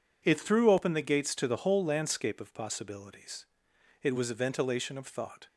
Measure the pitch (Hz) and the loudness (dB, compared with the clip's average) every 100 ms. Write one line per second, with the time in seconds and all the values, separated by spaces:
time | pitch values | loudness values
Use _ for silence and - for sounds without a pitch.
0 | _ _ 185 151 - 220 233 190 185 156 | _ _ 2 2 4 4 6 6 4 -2
1 | 131 143 143 - 131 117 185 196 170 151 | 2 0 0 -4 -2 0 2 2 2 -2
2 | 156 - 117 - 104 - 110 - 104 101 | -2 -2 -4 -6 -12 -10 -8 -8 -10 -12
3 | 101 - - - - _ _ _ _ _ | -14 -20 -16 -16 -16 _ _ _ _ _
4 | 143 127 120 107 127 131 131 123 - 135 | -2 0 -2 -2 -2 0 -2 -2 -4 -10
5 | 131 - 110 - - | -10 -8 -8 -12 -20